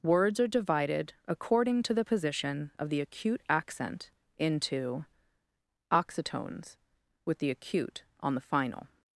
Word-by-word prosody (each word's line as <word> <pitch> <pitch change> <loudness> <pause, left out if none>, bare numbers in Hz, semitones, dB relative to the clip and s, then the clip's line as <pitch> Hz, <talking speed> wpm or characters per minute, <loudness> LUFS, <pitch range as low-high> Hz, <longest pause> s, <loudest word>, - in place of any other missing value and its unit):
Words 185 +6 +5
are 245 - +6
divided 160 - +1
according 240 +8 +3
to 230 - +2
the 230 0 +3
position 145 -9 0
of 145 +1 -3
the 145 -1 +1
acute 220 - -2
accent - - -1 0.3
into: 145 -3 0 0.9
Oxytones, - - 0 0.5
with 160 -1 -1
the 145 -2 +1
acute 130 - -3 0.2
on 140 -1 0
the 130 - -1
final. 140 -3 -1
155 Hz, 125 wpm, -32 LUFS, 145-220 Hz, 0.9 s, are